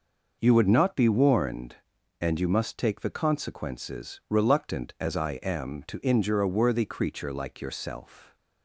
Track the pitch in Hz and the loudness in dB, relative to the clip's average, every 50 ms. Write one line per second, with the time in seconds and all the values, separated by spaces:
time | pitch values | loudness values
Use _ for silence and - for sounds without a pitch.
0 | _ _ _ _ _ _ _ _ - 123 120 113 110 92 110 131 175 - _ - | _ _ _ _ _ _ _ _ 4 6 6 6 6 6 6 4 4 2 _ 2
1 | 120 113 104 113 139 143 127 95 73 62 58 60 62 60 - _ _ _ _ _ | 4 4 4 4 4 4 4 4 2 -2 -4 -8 -10 -12 -14 _ _ _ _ _
2 | _ _ _ _ 87 85 82 78 90 85 95 110 113 - - - - 113 101 - | _ _ _ _ 0 0 0 0 0 2 2 0 0 -2 -6 -4 -4 -4 -4 -2
3 | - 104 _ - - 156 151 147 - - - - - 71 64 60 - - 67 60 | -8 -8 _ -2 0 0 0 -2 -4 -10 -8 -8 -8 -8 -8 -10 -10 -10 -10 -10
4 | 58 - - - _ _ 104 107 107 117 139 151 _ - - 69 60 - - _ | -10 -12 -16 -18 _ _ 0 2 4 4 2 2 _ -6 -6 -6 -6 -8 -8 _
5 | 80 82 76 87 78 76 69 - - 95 90 78 65 65 73 73 73 - - 90 | -6 -4 -2 -2 -4 -4 -6 -6 -4 -4 -4 -4 -4 -6 -8 -10 -10 -10 -12 -6
6 | - 131 127 113 95 104 107 104 101 95 90 107 117 123 117 117 110 - - - | -2 0 2 2 2 2 0 0 0 0 0 2 2 2 2 0 -2 -4 -2 -4
7 | 120 76 - - 76 71 69 69 67 67 _ - - 67 - - - 71 60 60 | -4 -4 -4 -6 -8 -6 -6 -6 -8 -8 _ -10 -10 -10 -8 -8 -10 -10 -10 -10
8 | - - - - - - _ _ _ _ _ _ | -14 -18 -20 -20 -20 -20 _ _ _ _ _ _